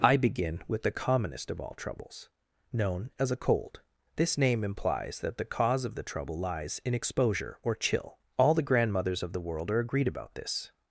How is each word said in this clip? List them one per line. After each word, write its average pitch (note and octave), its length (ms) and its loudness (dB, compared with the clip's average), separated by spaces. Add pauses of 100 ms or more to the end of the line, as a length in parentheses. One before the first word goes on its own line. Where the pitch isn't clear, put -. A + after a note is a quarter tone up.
I C3+ 140 6
begin F2+ 500 0
with A2 140 -2
the A2+ 80 2
commonest G#2+ 600 -2
of F#2 100 -6
all - 160 -10
troubles, - 520 -10 (440)
known G2+ 460 0
as C3 100 2
a B2+ 60 2
"cold." - 460 0 (340)
This E3+ 200 0
name B2 280 2
implies - 560 -2
that - 180 -2
the - 80 -2
cause B2+ 400 0
of G#2+ 80 -4
the - 80 -6
trouble D#2 380 -4
lies E2+ 440 -4
in B2 120 0
exposure A2+ 680 0
or A2+ 140 0
chill. - 420 -2 (180)
All C#3 200 6
the D#3+ 80 2
grandmothers G2 580 2
of F2 100 -4
the F2+ 100 -4
world E2+ 280 -4
are A2 100 2
agreed B2+ 280 0
about A#1+ 260 -4
this. - 380 -8 (180)